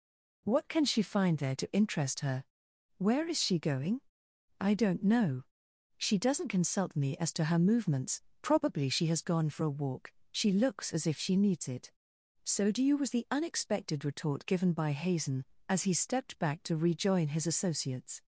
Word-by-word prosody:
What 285 +9 +1
can 320 -2 +2
she 240 -3 +3
find 190 -5 +2
there 135 -2 -2
to - - -5
interest 175 -9 +1
her? 135 -2 -3 0.5
Where 235 - +2
is 335 -3 +1
she 185 -4 +3
going?" 160 - -2 0.6
"I 200 +1 +3
don't 200 -4 +1
know. 195 - +3 0.5
She 210 - +2
doesn't 270 - 0
consult 180 0 +1
me 140 -3 -1
as 165 -3 -1
to 165 - 0
her 170 +1 +2
movements. 175 - +2 0.2
Probably 295 - +2
she 165 +6 +2
has 160 -1 +1
gone 165 -3 0
for 155 +3 -4
a 150 -3 -1
walk. 140 -3 -6 0.2
She 215 - +2
looks 245 +8 +1
as 165 -1 -1
if 155 -4 0
she 190 -1 0
needs 190 -8 +2
it." 125 -1 -9 0.5
"So 210 0 +2
do 255 - 0
you," 285 +2 +4
was 275 -4 -1
the 240 0 -2
unexpected 210 - -2
retort 145 0 -4
given 185 -3 +2
by 155 -2 -1
Hazen, 145 -4 -2 0.2
as 190 -4 +2
he 190 - +2
stepped 255 - -1
back 165 -1 -2
to 170 - -2
rejoin 170 +1 +2
his 155 +2 -2
associates. 150 -6 -2
175 Hz, 180 wpm, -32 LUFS, 150-215 Hz, 0.6 s, you